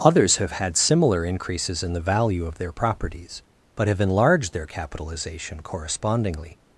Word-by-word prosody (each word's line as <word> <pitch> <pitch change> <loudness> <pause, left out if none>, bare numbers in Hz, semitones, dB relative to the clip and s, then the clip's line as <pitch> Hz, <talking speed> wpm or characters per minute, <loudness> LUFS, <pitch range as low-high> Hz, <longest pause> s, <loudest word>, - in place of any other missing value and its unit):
Others - - +7
have - - -3
had 90 -4 -2
similar 155 - +5
increases 90 0 -3
in 85 -2 -4
the 85 - -4
value 95 -2 0
of 80 -1 -8
their 90 0 -7
properties, 85 0 -5 0.3
but 105 -2 0
have 105 - +1
enlarged 105 - +4
their 85 -3 -6
capitalization 80 0 -9
correspondingly. 85 0 -4
90 Hz, 150 wpm, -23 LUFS, 85-105 Hz, 0.3 s, Others